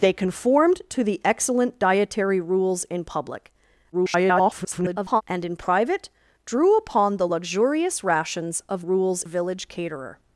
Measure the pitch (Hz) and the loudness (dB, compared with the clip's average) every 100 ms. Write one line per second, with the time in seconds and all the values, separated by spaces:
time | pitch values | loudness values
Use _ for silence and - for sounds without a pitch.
0 | 190 180 185 - 240 277 330 359 - - | 4 2 -4 0 2 4 4 2 -2 -2
1 | 214 196 - 220 - 247 247 - 190 190 | -2 0 0 0 0 0 0 0 2 2
2 | 202 - 196 190 170 190 185 180 - 175 | 0 -2 0 0 0 0 2 -2 -4 -6
3 | 165 156 127 127 _ _ _ _ _ 175 | -6 -8 -8 -12 _ _ _ _ _ -2
4 | 185 175 185 180 185 - 175 - 180 180 | 0 2 4 4 2 0 -10 -4 -4 -2
5 | 190 226 - 185 175 170 - 180 240 381 | 0 -2 0 -6 -6 -6 0 2 2 -2
6 | - _ _ _ - 240 359 440 440 226 | -6 _ _ _ -4 2 4 4 2 2
7 | 202 202 180 170 175 180 247 311 349 - | 2 2 0 -2 -2 0 2 2 -2 -2
8 | 190 160 160 180 165 170 - 190 170 185 | 0 0 0 -6 -6 -8 -6 -8 0 0
9 | 190 180 170 175 175 190 - - 170 147 | 2 -2 -4 -4 -4 -6 -10 -10 -8 -10
10 | 127 - _ | -14 -18 _